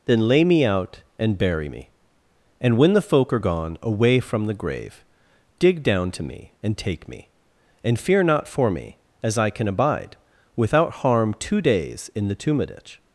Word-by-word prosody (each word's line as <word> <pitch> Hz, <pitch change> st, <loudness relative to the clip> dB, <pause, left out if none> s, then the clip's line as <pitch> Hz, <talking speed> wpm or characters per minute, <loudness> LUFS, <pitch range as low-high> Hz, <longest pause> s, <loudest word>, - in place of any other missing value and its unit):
Then 115 Hz, -3 st, +3 dB
lay 140 Hz, +6 st, +6 dB
me 170 Hz, -4 st, +5 dB
out 95 Hz, -5 st, -3 dB, 0.2 s
and 110 Hz, -2 st, 0 dB
bury 85 Hz, -6 st, -1 dB
me; 70 Hz, -, -14 dB, 0.7 s
and, 120 Hz, -2 st, +2 dB
when 155 Hz, +7 st, +7 dB
the 210 Hz, -1 st, +4 dB
folk 135 Hz, -6 st, +2 dB
are 125 Hz, -, +2 dB
gone 85 Hz, -6 st, -3 dB
away 120 Hz, +3 st, +3 dB
from 115 Hz, -2 st, -4 dB
the 110 Hz, -, -3 dB
grave, 100 Hz, -, -9 dB, 0.5 s
dig 175 Hz, -3 st, +4 dB
down 95 Hz, -7 st, 0 dB
to 90 Hz, -, -9 dB
me 70 Hz, -6 st, -13 dB
and 105 Hz, +1 st, -3 dB
take 95 Hz, -4 st, -7 dB
me; -, -, -17 dB, 0.5 s
and 115 Hz, +1 st, 0 dB
fear 190 Hz, -, +3 dB
not 155 Hz, -4 st, +2 dB
for 125 Hz, -6 st, 0 dB
me, 85 Hz, -, -8 dB, 0.2 s
as 115 Hz, +1 st, -2 dB
I 110 Hz, -1 st, +2 dB
can 105 Hz, +1 st, -4 dB
abide 95 Hz, -, -1 dB, 0.4 s
without 150 Hz, +9 st, +2 dB
harm 115 Hz, -5 st, +2 dB
two 210 Hz, -, -2 dB
days 105 Hz, -, -1 dB
in 105 Hz, -2 st, -3 dB
the 100 Hz, -, -3 dB
tomb 150 Hz, +8 st, -1 dB
ditch." -, -, -8 dB
115 Hz, 185 wpm, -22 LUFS, 100-140 Hz, 0.7 s, when